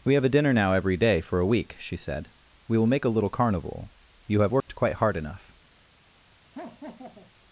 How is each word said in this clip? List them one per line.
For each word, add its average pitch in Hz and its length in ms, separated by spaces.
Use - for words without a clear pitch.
"We 135 120
have 135 100
a 135 40
dinner 143 220
now 101 220
every 92 240
day 98 240
for 90 180
a 90 60
week," 101 320
she - 180
said; 76 360
"we 117 80
will 113 120
make 135 180
a 127 40
little 107 200
carnival; 104 640
you 104 160
have 101 120
worked 135 220
quite - 200
hard 104 240
enough." 78 360